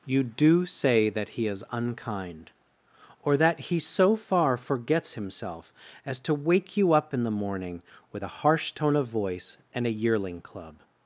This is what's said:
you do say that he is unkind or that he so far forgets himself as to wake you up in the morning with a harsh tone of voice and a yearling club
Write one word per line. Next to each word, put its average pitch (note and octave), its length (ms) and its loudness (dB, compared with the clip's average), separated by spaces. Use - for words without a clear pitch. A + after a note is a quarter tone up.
you C3+ 180 2
do D#3 420 4
say A#2 440 2
that G#2 200 -4
he A2+ 180 -2
is G2 240 -4
unkind G#2+ 800 -6
or C#3+ 140 2
that D#3+ 220 2
he E3 200 -2
so F#3+ 360 2
far E3 420 0
forgets C3+ 560 -2
himself F#2+ 580 -10
as C3 160 -6
to D#3+ 120 0
wake E3 420 0
you F#3 180 4
up D3+ 200 2
in B2 100 0
the A2+ 80 0
morning F#2+ 500 -4
with G2 120 -8
a F#2+ 40 -8
harsh D#3 440 0
tone D3 240 0
of C#3+ 120 0
voice G2 500 -4
and B2 120 -2
a A#2+ 60 0
yearling G#2+ 500 -2
club D#2+ 400 -18